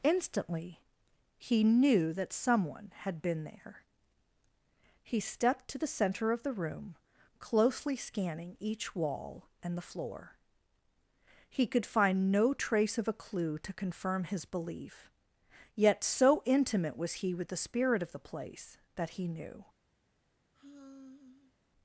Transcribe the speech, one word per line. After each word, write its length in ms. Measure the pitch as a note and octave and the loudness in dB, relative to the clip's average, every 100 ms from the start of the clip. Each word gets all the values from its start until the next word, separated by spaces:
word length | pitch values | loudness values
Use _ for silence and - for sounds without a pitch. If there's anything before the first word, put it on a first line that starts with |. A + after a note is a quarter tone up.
Instantly 760 | C#4+ F4+ - - - E3 F3 E3+ _ _ _ _ _ _ | 4 2 0 -4 -2 -4 -6 -16 _ _ _ _ _ _
he 260 | - A3+ | 0 4
knew 480 | A3 A#3 C#4+ G#3+ D#3+ | 6 6 6 6 4
that 220 | E3+ F#3+ | -2 -6
someone 580 | - - A#3 E3 - G3+ - | -4 2 2 2 -4 -16 -8
had 220 | G3 E3 | -8 -4
been 240 | F3 D#3+ D3+ | -2 -2 -6
there. 400 | - - - _ _ _ _ _ _ _ _ _ _ _ _ | -12 -18 -20 _ _ _ _ _ _ _ _ _ _ _ _
He 200 | - A3 | -4 -4
stepped 480 | - - A#3+ C4+ - | -4 0 0 0 -8
to 80 | B3+ | -6
the 100 | D#4 | -6
center 440 | - F#3+ G3 A3 | 0 0 2 -2
of 120 | A#3 | 0
the 80 | C#4+ | -2
room, 440 | A3 D#3+ D#3 D#3+ - _ _ _ _ | -4 -4 -6 -12 -16 _ _ _ _
closely 560 | - G#3+ A#3+ - D4 C4+ | 0 4 4 2 -6 -6
scanning 600 | - - F#3 D#3+ F3 - | -6 -4 -4 -4 -10 -8
each 340 | G#3+ A3 - | -6 -6 -6
wall 540 | F3+ D3+ C3+ - - _ _ | -2 -2 -2 -8 -12 _ _
and 140 | F3 F3 | -6 -6
the 40 | |
floor. 540 | - - B2+ F#2+ - _ _ _ _ _ _ _ _ _ _ - _ | -6 -8 -6 -8 -14 _ _ _ _ _ _ _ _ _ _ -20 _
He 160 | - B3 | -2 2
could 200 | B3 - | 2 0
find 440 | A3+ G3 F#3+ F#3+ | 2 4 4 4
no 240 | G3+ A#3 | 4 4
trace 440 | C#4+ - G#3+ G#3+ - | 2 0 2 2 0
of 100 | G#3+ | -4
a 60 | |
clue 440 | G#3+ - F#3 E3 D3+ | -6 -6 -4 -2 -4
to 120 | - | -8
confirm 540 | - F#3+ - F#3 F#3 E3+ | -6 -6 -4 -4 -4 -4
his 180 | G3 | -6
belief, 680 | - F3+ E3+ D#3+ C#3 - - _ _ _ _ - - - | -6 -6 -6 -10 -12 -16 -20 _ _ _ _ -20 -14 4
yet 280 | G#3 G3+ | 4 4
so 380 | - - C4 D4+ | -4 6 6 6
intimate 540 | - C4+ C4+ G3+ D#3+ A#2+ | 4 2 4 2 0 -2
was 160 | E3 | -6
he 200 | - F#3 | -2 -4
with 140 | F3 E3+ | -2 -4
the 80 | F3+ | -6
spirit 460 | - A#3+ B3+ A3 | -4 0 2 2
of 100 | E3+ | 0
the 80 | - | -8
place 580 | - D#3 C3+ - - - _ - | -10 -10 -10 -12 -18 -20 _ -8
that 160 | E3 | -6
he 160 | - F3 | -6 -6
knew. 360 | D#3+ D3+ - - _ _ _ _ _ _ _ _ _ C#4+ C#4+ C4+ C4+ C4 C4+ C4+ C4 C4+ _ _ _ | -6 -10 -14 -20 _ _ _ _ _ _ _ _ _ -20 -20 -20 -18 -20 -20 -20 -20 _ _ _ _